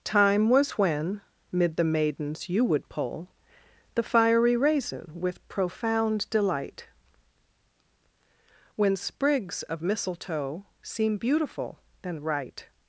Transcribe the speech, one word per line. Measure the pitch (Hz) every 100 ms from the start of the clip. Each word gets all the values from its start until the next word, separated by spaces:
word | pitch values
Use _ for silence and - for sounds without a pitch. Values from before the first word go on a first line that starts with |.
Time | - 208 202 208 220
was | 254 285
when | - 190 147 160 202 _ _ _
'mid | 180 175
the | 160
maidens | 160 156 156 143 147 156 -
you | 185
would | 247 147 -
pull | - 127 131 180 _ _ - _ _ _
The | -
fiery | 226 233 226 233 240 240
raisin | 285 302 - 127 -
with | 160 180 185 _
profound | - 180 - 226 226 226 214 -
delight; | 220 202 143 143 - - _ _ _ _ _ _ _ _ _ _ _ _ _ _ _ _ _ _
When | - 202
sprigs | 190 - _ 285 285 185 -
of | - 160
mistletoe | 170 214 - 170 - 156 139 160 - _
seem | - - 220 214
beautiful | 233 302 302 - 127 - _ _
And | 180 165
right. | 151 147 123 - - _